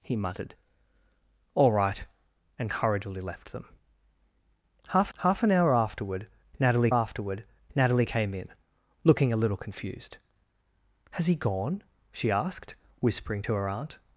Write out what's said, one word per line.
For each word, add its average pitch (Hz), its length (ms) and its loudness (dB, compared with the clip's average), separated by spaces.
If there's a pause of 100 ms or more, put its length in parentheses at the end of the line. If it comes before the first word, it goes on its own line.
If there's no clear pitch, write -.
He - 140 -4
muttered, 98 400 -6 (960)
"All 135 180 4
right" 101 340 0 (520)
and 110 140 -4
hurriedly 101 500 -2
left 92 300 -10
them. - 140 -12 (1200)
Half 190 300 0
half 185 240 2
an 214 80 4
hour 175 240 4
afterward 104 520 -2 (320)
Natalie 120 340 4
afterward 104 500 -2 (300)
Natalie 123 320 4
came 107 300 -2
in, 90 140 -10 (540)
looking 143 280 6
a 113 60 2
little 110 200 2
confused. - 600 -10 (920)
"Has 165 160 -2
he 175 80 4
gone?" 113 480 -2 (280)
she - 200 -2
asked, 123 440 -2 (240)
whispering 110 440 -2
to 113 140 -4
her 98 140 -2
aunt. 113 300 -8 (180)